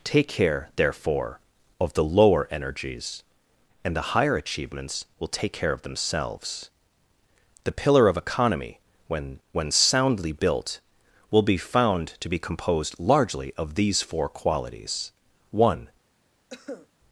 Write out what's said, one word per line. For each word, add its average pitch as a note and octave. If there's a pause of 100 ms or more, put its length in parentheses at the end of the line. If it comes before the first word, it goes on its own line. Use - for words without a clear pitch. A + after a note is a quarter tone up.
Take D3
care, D#2
therefore, C#2 (400)
of F2
the -
lower F2
energies, C2+ (600)
and F2
the D#2+
higher C3
achievements C#2 (140)
will E2
take -
care D#2+
of C2+
themselves. C2 (920)
The -
Pillar C#3
of F2
Economy, E2+ (280)
when C#2 (120)
when D#2
soundly B2
built, D2 (500)
will G#2+
be G2+
found F#2+
to -
be E2+
composed E2
largely F2+
of D#2
these G2+
four D#2
qualities: A#1+ (400)
one. G2+ (1200)